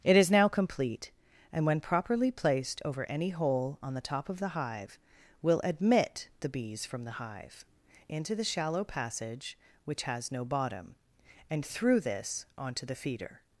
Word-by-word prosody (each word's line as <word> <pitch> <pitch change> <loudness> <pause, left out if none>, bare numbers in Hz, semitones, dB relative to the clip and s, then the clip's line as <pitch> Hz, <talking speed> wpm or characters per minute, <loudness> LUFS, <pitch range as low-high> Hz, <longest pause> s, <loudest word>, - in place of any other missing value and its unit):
It 185 - +8
is 195 -1 +10
now 205 0 +10
complete, 175 - -1 0.4
and 160 -1 +1
when 155 0 +4
properly 235 - +2
placed 135 - +1
over 135 -3 -3
any 160 +5 -1
hole 140 -6 0
on 135 0 -5
the 130 - -5
top 135 +5 -4
of 190 -1 -5
the 200 -1 -1
hive, 115 - -6 0.4
will 165 +1 +4
admit 205 +7 +3
the 150 - -3
bees 110 -5 -6
from 130 -2 -8
the 115 - -9
hive, 115 -4 -11 0.4
into 155 +7 -3
the 225 - -1
shallow 175 -3 0
passage 115 - -6 0.3
which 150 -1 -3
has 120 -1 -4
no 125 -2 -4
bottom, 125 -9 -3 0.5
and 155 -2 -2
through 235 +10 +4
this 100 - -4
onto 130 -1 -5
the 130 0 -5
feeder. 130 -4 -7
145 Hz, 170 wpm, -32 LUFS, 125-180 Hz, 0.5 s, is